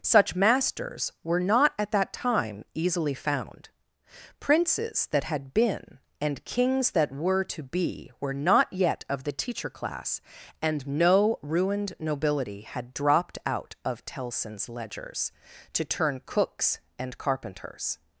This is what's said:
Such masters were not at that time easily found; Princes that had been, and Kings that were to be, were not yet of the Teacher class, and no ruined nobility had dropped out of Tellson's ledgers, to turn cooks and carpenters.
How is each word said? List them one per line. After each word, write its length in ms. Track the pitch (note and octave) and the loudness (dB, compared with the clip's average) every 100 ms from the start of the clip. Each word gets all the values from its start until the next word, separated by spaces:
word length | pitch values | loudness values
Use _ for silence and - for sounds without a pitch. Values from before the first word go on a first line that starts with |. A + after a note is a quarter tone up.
Such 340 | - G#3+ G3 | 8 6 6
masters 760 | F3 G3+ C4 C4 - - - - _ | 2 4 4 0 -2 -8 -6 -8 _
were 160 | D#3+ F3 | -2 0
not 340 | F3+ A3+ D4 - | 4 4 2 0
at 140 | G#3 | 0
that 200 | G3+ F#3+ | 0 0
time 520 | - B3 G#3+ A2 G2+ - | -2 0 0 0 -6 -10
easily 400 | - F3 E3+ D3+ | -2 -2 0 -2
found; 560 | C3 - C#3+ F2+ - - _ _ _ _ - - _ | -2 -2 -2 -4 -12 -20 _ _ _ _ -20 -20 _
Princes 680 | - D#4+ E4+ - A2 - - | 2 4 4 0 0 -2 0
that 180 | D3 | 0
had 280 | - D3+ C3+ | 0 -4 0
been, 460 | - A#3 B2 - - _ _ | 2 2 0 -8 -20 _ _
and 260 | D3+ C#3 | -2 -2
Kings 460 | - - B3+ C4 B3 | -4 0 2 4 2
that 200 | F3 D3+ | 2 0
were 320 | C#3 E3+ F#3+ | 0 0 0
to 180 | F#3 - | -2 -6
be, 480 | C3 F3+ D#3+ E2+ C#2 - | -4 -2 -2 -4 -14 -8
were 140 | C#3 | -6
not 380 | C3+ D#3 A3+ - | 0 4 4 2
yet 340 | F#3 F3 - - | 0 0 0 -4
of 140 | C3+ | -4
the 80 | C#3 | -4
Teacher 380 | C#3 - - C3+ | -4 -6 -6 -8
class, 520 | - A#2 C2+ - - - - - _ | -6 -8 -6 -6 -6 -8 -20 -20 _
and 240 | D#3+ D#3 | -2 -2
no 540 | C3 D3 E3+ F#3+ G#3 - | -2 2 6 6 4 0
ruined 520 | C#3+ D#3+ F#3+ G3+ G3+ - | -2 0 0 -2 -4 -4
nobility 600 | D#3 D3 D3 D3 A2+ G2+ | -4 0 0 0 -2 -6
had 320 | A2 C3 A#2+ | -8 -8 -8
dropped 460 | - C#3+ D#3 F3 - | -2 4 4 2 -6
out 300 | - A#2 - - | -2 -4 -4 -6
of 220 | B2+ A#2+ | -4 -4
Tellson's 640 | - D3 B2 - A2 G#2 - | -8 -6 -4 -4 -4 -6 -8
ledgers, 640 | A#2+ A2 - - - - _ - - - | -6 -8 -10 -8 -6 -6 _ -20 -20 -8
to 100 | - | -6
turn 380 | D#3 - D#3 C3 | -4 0 -2 -2
cooks 540 | - - F#3+ - - - _ - | -2 0 0 0 -2 -2 _ -8
and 180 | C3 - | -6 -2
carpenters. 800 | - C3 A2 F#2 - - - - _ _ | -2 -2 -4 -10 -14 -8 -6 -6 _ _